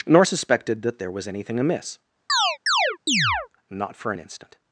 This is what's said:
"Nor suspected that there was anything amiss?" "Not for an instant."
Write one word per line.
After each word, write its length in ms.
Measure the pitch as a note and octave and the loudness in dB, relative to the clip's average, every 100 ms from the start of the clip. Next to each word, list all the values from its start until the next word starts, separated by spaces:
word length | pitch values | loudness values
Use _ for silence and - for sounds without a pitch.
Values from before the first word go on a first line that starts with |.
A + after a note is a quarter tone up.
"Nor 200 | - E3 | 8 6
suspected 600 | F#3+ F3 - A#2+ - A2 | 6 0 2 2 2 -2
that 180 | A2+ - | -4 -4
there 120 | F#2 | -8
was 160 | G2 G2 | -6 -8
anything 320 | G2 G2 A#2 | -8 -6 -2
amiss?" 400 | C#3+ D#3+ - - _ _ - C#5 G#4+ - - A#5+ D#5 - - - C6+ A5+ C5 _ _ | 0 -2 -8 -16 _ _ -4 0 0 -4 -4 -2 -2 -4 -2 0 0 -2 -6 _ _
"Not 260 | G2 G2+ | -6 -6
for 180 | - A#2 | -4 -6
an 80 | F#2+ | -6
instant." 360 | - - - - _ | -8 -18 -20 -20 _